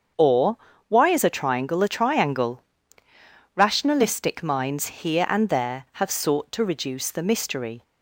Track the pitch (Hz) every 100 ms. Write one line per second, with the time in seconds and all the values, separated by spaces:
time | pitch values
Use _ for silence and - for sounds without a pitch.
0 | _ - 151 123 165 233 - _ _ 220
1 | 311 330 180 - 135 127 135 170 202 -
2 | 233 302 151 131 120 123 _ _ _ -
3 | _ _ - - _ - 202 - 285 294
4 | 220 - - - 160 135 131 143 - -
5 | 170 160 180 202 220 139 123 131 - -
6 | 196 - - 147 - - 214 151 139 131
7 | - - 175 233 - 139 117 117 _ _